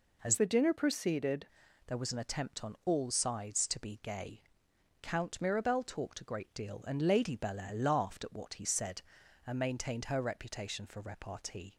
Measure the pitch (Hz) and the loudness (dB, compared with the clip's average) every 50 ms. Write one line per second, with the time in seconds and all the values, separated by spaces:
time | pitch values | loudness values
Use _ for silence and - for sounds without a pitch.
0 | _ _ _ _ - 117 - - 214 185 226 240 277 330 320 - - 294 - - | _ _ _ _ 2 2 6 6 6 6 6 6 6 6 4 4 2 2 2 2
1 | - 185 165 143 131 135 139 143 - - _ - - - - _ _ - 127 120 | 0 2 2 4 2 2 0 0 -4 -14 _ -20 -20 -20 -20 _ _ -4 -2 -2
2 | 127 - 120 120 117 - - 147 135 - _ - - 107 107 _ _ 185 170 147 | -2 -2 -2 -4 -4 -2 -2 -2 -4 -4 _ -8 -8 -8 -10 _ _ 4 4 4
3 | 131 123 - - - 127 120 107 104 104 107 - - - - - - 104 104 - | 4 2 0 2 2 2 0 -2 -4 -2 0 0 0 0 -2 -4 -4 -8 -8 -6
4 | - 110 101 98 92 92 107 - _ _ _ _ _ _ _ _ _ _ _ _ | -6 -6 -4 -4 -6 -8 -10 -14 _ _ _ _ _ _ _ _ _ _ _ _
5 | - - - 170 175 - - - 175 185 196 220 220 247 247 254 247 - - - | -6 0 0 0 0 0 -2 -2 0 2 2 2 2 2 2 2 0 -2 -4 -4
6 | 135 - - - 131 - 120 107 101 _ _ - 107 101 104 110 - - 139 143 | -4 -4 -6 -14 -8 -6 -6 -6 -6 _ _ -8 -6 -6 -6 -8 -6 -4 0 2
7 | 151 170 196 233 247 185 131 104 - 104 98 101 95 98 104 107 127 143 151 143 | 4 6 6 6 4 2 -2 -2 -2 -2 -2 -4 -6 -4 -2 2 4 4 4 4
8 | 101 92 - - - - - 110 - - - - 101 - - - 110 95 92 - | 4 0 -4 -10 -10 -8 -8 -10 -10 -10 -10 -6 -2 0 0 0 0 -2 -6 -10
9 | - - - - - - - _ - 123 123 127 131 131 127 123 - 131 120 117 | -14 -16 -20 -20 -20 -20 -20 _ -8 -4 -2 0 0 0 0 -2 -2 -2 -2 -2
10 | - - 139 135 123 120 - - - 110 - - 101 98 - - 101 - - 104 | -2 0 0 0 0 0 -2 -4 -8 -10 -6 -6 -6 -6 -6 -6 -8 -8 -10 -10
11 | 101 104 104 - - 101 92 87 - - - 92 90 98 - | -8 -8 -8 -8 -8 -10 -10 -8 -8 -8 -8 -8 -10 -10 -14